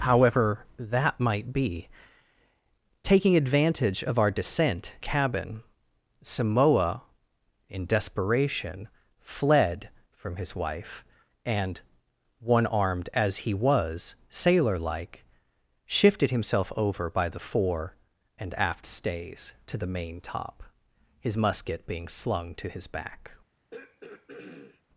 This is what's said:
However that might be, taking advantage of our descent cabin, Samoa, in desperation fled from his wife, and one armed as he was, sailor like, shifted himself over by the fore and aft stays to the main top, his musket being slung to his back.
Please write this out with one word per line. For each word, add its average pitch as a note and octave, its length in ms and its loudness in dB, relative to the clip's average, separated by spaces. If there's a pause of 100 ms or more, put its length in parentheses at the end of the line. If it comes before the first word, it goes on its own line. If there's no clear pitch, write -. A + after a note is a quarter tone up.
However A#2+ 640 2 (120)
that B2 420 -2
might A#2+ 340 -2
be, F#2+ 340 -4 (1160)
taking G3 320 4
advantage C#3+ 680 2
of B2+ 140 -2
our G#2 140 4
descent G2+ 680 2
cabin, A2+ 640 -4 (600)
Samoa, A2+ 840 2 (680)
in F#2+ 160 -8
desperation G#2+ 1040 -2 (320)
fled C3 680 0 (200)
from F2 240 -10
his F2+ 220 -6
wife, D#2+ 480 -8 (400)
and G2 340 -2 (640)
one A#2 260 2
armed F#2+ 460 0
as G#2 340 0
he G#2 60 -2
was, G2 640 0 (140)
sailor D#3 480 4
like, E2 460 -6 (600)
shifted - 460 4
himself A2 440 0
over G2+ 340 -2
by F2 200 0
the F2 100 -8
fore F2+ 560 -2 (420)
and F#2 180 -8
aft - 300 -2
stays - 680 0 (140)
to - 100 -6
the G2+ 100 -4
main F2 320 -6
top, - 440 -10 (540)
his G#2+ 200 -2
musket G2+ 500 0
being E2+ 220 -8
slung F2 460 2
to - 120 -10
his F#2 200 -8
back. - 480 -12 (1600)